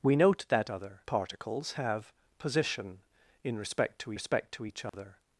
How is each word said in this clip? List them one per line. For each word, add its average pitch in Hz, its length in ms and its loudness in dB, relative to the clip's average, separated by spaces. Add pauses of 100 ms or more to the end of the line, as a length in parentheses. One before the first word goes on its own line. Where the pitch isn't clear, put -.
We 139 120 6
note 185 340 6
that 113 220 2
other 98 360 -10
particles 110 680 -4
have 110 420 -4 (240)
'position' 113 640 -2 (420)
in 120 160 -2
respect - 400 -2
to 113 140 -8
respect - 400 -2
to 113 140 -10
each - 200 -10
other. 98 300 -12 (240)